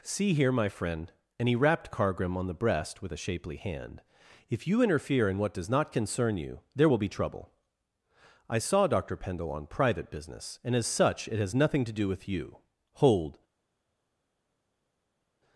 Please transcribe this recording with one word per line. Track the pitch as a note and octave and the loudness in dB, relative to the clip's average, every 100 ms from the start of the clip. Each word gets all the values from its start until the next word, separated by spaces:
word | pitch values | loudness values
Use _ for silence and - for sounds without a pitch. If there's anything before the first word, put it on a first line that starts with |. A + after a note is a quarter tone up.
'See | - - G3+ | -8 -2 2
here, | D3+ C3 | 4 4
my | B2+ G#2 | 2 0
friend,' | - F2+ D#2+ E2 _ _ - | -2 -4 -4 -8 _ _ -2
and | A#2+ | 0
he | |
rapped | A#2+ D3 E3 - | 4 4 2 -4
Cargrim | - G2 F#2 F2+ | 0 0 0 -2
on | F#2 F#2 | -2 -4
the | E2 | 0
breast | A2+ D#2+ - - | 0 0 -4 -10
with | F#2 | -10
a | D#2 | -8
shapely | - F2 F2+ C#2+ | -6 -6 -6 -8
hand, | - D2 A#1 - _ _ - - _ | -8 -8 -10 -14 _ _ -20 -20 _
'if | A2+ D#3 | -6 0
you | A3 | 2
interfere | A#3+ D3 - C3+ G2+ | 4 2 2 2 2
in | F#2+ | 2
what | G#2 | -2
does | G2 F2 | -2 -2
not | C3 D3+ | 0 0
concern | - G#2 - A#2 G2 | -2 -2 0 0 0
you, | C2+ B1+ _ | -6 -10 _
there | B2+ D#3 | 2 4
will | A#2 | 4
be | G2+ | 0
trouble. | - D#2+ G1+ - _ _ _ _ _ _ _ - _ - | -2 -4 -6 -16 _ _ _ _ _ _ _ -20 _ -4
I | A#2 | -4
saw | - G3 F#3+ | 2 2 4
Doctor | G#2+ - F2+ | 2 0 -8
Pendle | - F2 E2 | -6 -6 -6
on | D2 D2+ | -6 -8
private | - C3 E2+ - | 0 2 2 -6
business, | D#2+ - A#1+ - - | -10 -12 -14 -14 -10
and | A#2+ B2 | -2 0
as | A2 | 0
such | - D3+ - - | 2 2 2 -4
it | G#2+ | -2
has | G2 | 0
nothing | A#2+ D3+ D3+ A#2 | 2 2 2 -2
to | |
do | G#2+ G2 | -2 -2
with | F#2 - | -2 -4
you. | F2+ B1+ - _ _ _ - | -4 -4 -14 _ _ _ 2
Hold | C#3+ G2+ D2+ - _ _ _ _ _ _ _ _ _ _ _ _ _ _ _ _ _ _ _ _ _ | 4 4 0 -10 _ _ _ _ _ _ _ _ _ _ _ _ _ _ _ _ _ _ _ _ _